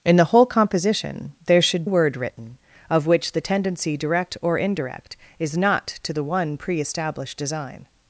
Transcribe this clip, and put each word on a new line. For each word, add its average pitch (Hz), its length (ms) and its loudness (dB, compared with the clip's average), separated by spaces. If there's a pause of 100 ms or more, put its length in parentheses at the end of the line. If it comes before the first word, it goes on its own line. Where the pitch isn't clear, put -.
In 175 120 6
the 175 100 8
whole 240 220 6
composition 196 840 -2 (120)
there 180 160 6
should 165 240 -2
word 160 320 2
written, 117 440 -10 (280)
of 160 200 2
which 170 240 2
the 160 100 -2
tendency 185 560 -2
direct 170 420 -4
or 170 200 0
indirect, 170 580 -4 (220)
is 156 180 -4
not 190 300 0 (160)
to 160 100 -6
the 147 100 -2
one 156 320 -2
pre 170 240 -4
established 147 600 -6
design. 143 480 -8 (220)